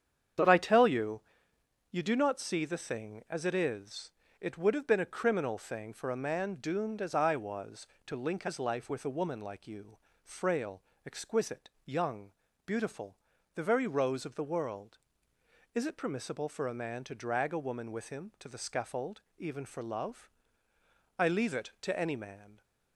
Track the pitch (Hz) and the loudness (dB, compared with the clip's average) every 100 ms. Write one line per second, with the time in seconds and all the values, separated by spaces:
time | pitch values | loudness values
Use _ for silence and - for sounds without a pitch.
0 | _ _ _ - 165 180 - 226 240 123 | _ _ _ 4 8 8 10 8 8 6
1 | 107 110 _ _ _ _ _ _ _ 175 | 0 -4 _ _ _ _ _ _ _ -4
2 | 175 240 285 262 - 175 151 170 - 117 | 0 4 4 2 -2 -2 -2 -4 -4 -6
3 | 110 107 - 165 175 185 160 104 101 - | -6 -14 -8 -2 0 2 2 0 -8 -14
4 | - _ _ _ - - 185 285 285 202 | -14 _ _ _ -8 2 2 2 2 2
5 | 165 - 233 202 135 107 - 113 107 113 | 2 2 2 2 0 -2 -6 -8 -8 -6
6 | 131 127 139 165 196 170 147 190 220 214 | -4 -2 -2 -2 -2 -4 -2 -2 -2 -4
7 | 185 165 160 147 104 101 101 107 - _ | 0 4 4 2 -2 -6 -6 -12 -20 _
8 | - 131 135 185 196 160 123 120 - 135 | -10 -4 -2 -2 -4 -2 -2 -2 -4 -4
9 | 143 135 180 117 104 101 - 107 104 - | -2 -2 -2 -4 -8 -10 -10 -12 -12 -20
10 | _ _ - - 180 165 107 95 _ _ | _ _ -20 -2 2 2 0 -8 _ _
11 | - - - 220 - - - _ - 147 | -14 -12 0 0 0 -6 -12 _ -4 -2
12 | 165 107 98 _ _ _ - 220 123 - | 0 -4 -12 _ _ _ -4 -2 -2 -4
13 | 101 _ _ _ _ - 165 247 247 139 | -10 _ _ _ _ -4 2 4 4 2
14 | 131 131 147 139 143 170 135 101 104 - | 2 2 -4 -6 -2 0 0 -4 -10 -20
15 | _ _ _ _ _ _ _ 240 285 - | _ _ _ _ _ _ _ -4 -4 -4
16 | 233 131 - 117 147 - 131 120 117 120 | -4 -4 -6 -6 -6 -2 -4 -2 -4 -6
17 | 131 120 120 120 143 123 127 120 113 113 | -8 -8 0 2 2 -2 -4 -4 -4 -8
18 | - 139 202 _ 135 120 - 127 120 127 | -8 -10 -10 _ -16 -10 -4 -4 -2 -4
19 | 143 208 _ _ 165 135 135 - 117 110 | -6 -10 _ _ -6 -6 -8 -8 -4 -4
20 | 170 233 - _ _ _ _ _ _ _ | -4 -8 -20 _ _ _ _ _ _ _
21 | _ - 175 180 233 127 - _ - - | _ 2 4 4 2 0 -4 _ -2 0
22 | 165 131 101 98 104 107 _ _ _ | 0 -2 -6 -12 -20 -20 _ _ _